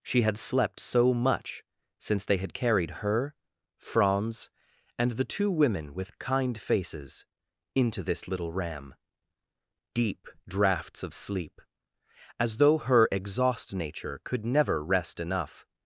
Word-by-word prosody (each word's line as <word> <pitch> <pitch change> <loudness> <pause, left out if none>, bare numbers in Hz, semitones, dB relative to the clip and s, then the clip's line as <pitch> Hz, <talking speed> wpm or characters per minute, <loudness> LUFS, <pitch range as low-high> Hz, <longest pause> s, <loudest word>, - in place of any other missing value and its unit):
She 125 - +3
had 110 -1 +1
slept 125 +1 +3
so 125 +1 +4
much 125 +2 -1 0.4
since 100 -2 0
they 100 - +3
had 95 +1 -6
carried 105 -9 +1
her, 115 +8 -1 0.4
Franz, 110 +1 +1 0.5
and 120 +1 +2
the 130 +3 -1
two 205 -1 0
women 110 - +1
with 95 +2 -8
kind 130 -3 -1
faces, 80 - -1 0.5
into 115 -7 +2
this - - -2
little 90 -3 -4
ram; 80 -6 -6 1.0
deep 115 -4 -1 0.2
draughts 95 -3 0
of - - -6
sleep, 95 -6 -1 0.8
as 115 -2 0
though 145 +3 +7
her 125 -6 +5
exhaust 100 +5 0
nature 75 -5 -5
could 125 -4 -4
never 125 - +2
rest 90 +1 +1
enough. 85 -2 -4
105 Hz, 130 wpm, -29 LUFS, 95-125 Hz, 1.0 s, though